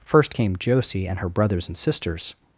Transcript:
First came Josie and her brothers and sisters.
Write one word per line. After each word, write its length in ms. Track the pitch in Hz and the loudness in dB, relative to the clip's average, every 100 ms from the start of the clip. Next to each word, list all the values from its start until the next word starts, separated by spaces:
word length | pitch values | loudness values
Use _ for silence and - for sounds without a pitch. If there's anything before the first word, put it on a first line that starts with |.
First 320 | - 156 143 | 6 4 4
came 240 | - 107 90 | 0 -2 0
Josie 500 | - 127 - 98 92 | 2 2 0 -4 -4
and 120 | 90 | -4
her 100 | 92 | -2
brothers 380 | 87 104 92 - | 0 2 0 -2
and 100 | 85 | -4
sisters. 580 | - 151 - 82 - - _ | -2 -2 -4 -6 -10 -14 _